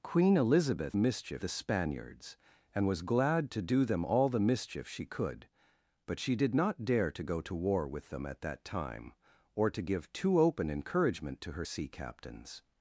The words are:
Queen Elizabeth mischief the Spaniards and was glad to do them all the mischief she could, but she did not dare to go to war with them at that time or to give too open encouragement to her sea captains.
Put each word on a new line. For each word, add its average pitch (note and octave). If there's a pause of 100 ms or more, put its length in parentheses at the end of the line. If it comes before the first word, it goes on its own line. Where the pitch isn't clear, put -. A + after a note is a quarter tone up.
Queen F#3
Elizabeth B2+
mischief G#2
the F#2
Spaniards D2+ (380)
and G2+
was F#2+
glad C3+
to A2
do B2
them F#2+
all C3
the A#2+
mischief G#2
she -
could, B1+ (580)
but -
she B2+
did C3
not E3
dare G#2+
to -
go E2+
to E2
war F2
with C#2+
them C#2
at C2+
that D2+
time B1 (420)
or G#2+
to -
give F2+
too F#3
open D#3
encouragement D2
to E2
her D#2+
sea D2
captains. - (180)